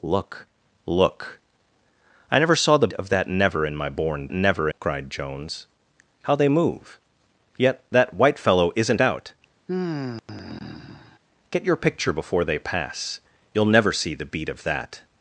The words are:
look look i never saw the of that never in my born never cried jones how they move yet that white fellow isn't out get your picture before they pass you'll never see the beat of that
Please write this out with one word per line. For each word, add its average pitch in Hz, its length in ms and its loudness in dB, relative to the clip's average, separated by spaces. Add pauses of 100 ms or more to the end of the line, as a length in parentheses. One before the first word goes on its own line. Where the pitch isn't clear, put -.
look - 460 -4 (380)
look - 540 0 (920)
i 131 80 4
never 160 160 4
saw 151 220 4
the 120 160 4
of 95 160 -8
that 95 180 0
never 92 380 2
in 73 100 -4
my 73 140 -4
born 73 420 -4
never 92 380 0 (120)
cried 69 300 -6
jones 69 560 -10 (560)
how 147 140 0
they 143 120 4
move 139 500 0 (600)
yet 127 340 2
that 123 220 4
white 131 260 4
fellow 90 360 4
isn't 113 260 2
out 110 320 0 (2250)
get 175 140 -4
your 175 120 2
picture - 360 0
before 82 320 0
they 78 140 0
pass - 600 -6 (340)
you'll 107 120 2
never 107 260 6
see 80 220 -4
the 71 120 -8
beat 76 220 -6
of 67 160 -10
that 69 380 -6 (180)